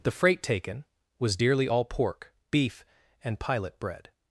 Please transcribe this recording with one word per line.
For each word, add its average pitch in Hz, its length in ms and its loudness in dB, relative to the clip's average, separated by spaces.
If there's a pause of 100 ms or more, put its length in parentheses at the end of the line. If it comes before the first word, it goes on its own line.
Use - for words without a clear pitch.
The 123 80 2
freight 180 300 2
taken 107 440 -4 (340)
was 107 180 0
dearly 131 320 2
all 120 200 2
pork, - 480 -4 (180)
beef, 139 340 0 (380)
and 113 160 -4
pilot 107 400 -4
bread." - 300 -8 (220)